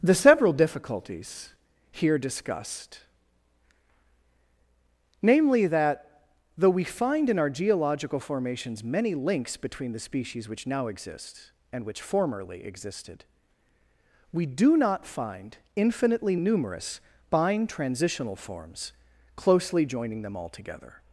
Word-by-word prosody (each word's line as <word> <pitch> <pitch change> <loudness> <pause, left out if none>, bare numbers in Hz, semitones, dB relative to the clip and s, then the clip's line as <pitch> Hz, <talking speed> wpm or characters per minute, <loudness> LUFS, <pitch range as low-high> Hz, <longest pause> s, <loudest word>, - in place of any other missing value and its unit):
The 190 +1 +7
several 280 - +9
difficulties 160 +1 -3 0.4
here 155 -2 +2
discussed, 135 -3 -7 2.2
namely, 245 -2 +6
that, 150 -3 +1 0.5
though 190 +3 +6
we 185 0 0
find 270 - 0
in 225 - +2
our 150 -3 +1
geological 150 -5 0
formations 125 -5 -6
many 195 - -1
links 135 -5 -3
between 130 -4 -8
the 115 - -9
species 120 -3 -7
which 110 - -10
now 135 -2 -3
exist 100 -3 -13 0.2
and 125 -2 -7
which 110 0 -9
formerly 170 - -3
existed, - - -13 1.1
we 170 0 -2
do 250 - +5
not 205 -10 +1
find 105 -1 -9 0.2
infinitely 230 -2 +2
numerous 200 +6 -2 0.3
bind 195 +7 +2
transitional 135 - -3
forms 85 -4 -11 0.4
closely 180 -3 +3
joining 115 -5 -6
them 100 -2 -10
all 85 -1 -9
together. - - -15
155 Hz, 115 wpm, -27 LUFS, 125-195 Hz, 2.2 s, several